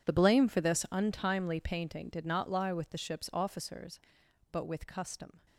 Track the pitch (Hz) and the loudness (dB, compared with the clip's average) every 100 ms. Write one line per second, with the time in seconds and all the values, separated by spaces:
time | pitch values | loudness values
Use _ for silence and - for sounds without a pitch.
0 | - 156 190 247 254 - 165 165 - 185 | 2 6 8 8 6 4 2 0 -2 -2
1 | 214 - 190 190 180 165 - 170 165 156 | -2 0 -2 0 -2 -4 -4 -4 -4 -8
2 | - 170 160 175 - 190 190 170 156 170 | -8 -6 -2 -2 0 -2 0 -2 -6 -8
3 | - 160 - 170 196 - - - - - | -6 -8 -4 -2 -2 -4 -10 -12 -14 -18
4 | _ _ _ _ _ 170 160 160 - - | _ _ _ _ _ -6 -4 -8 -8 -8
5 | 180 - - - _ | -8 -10 -14 -18 _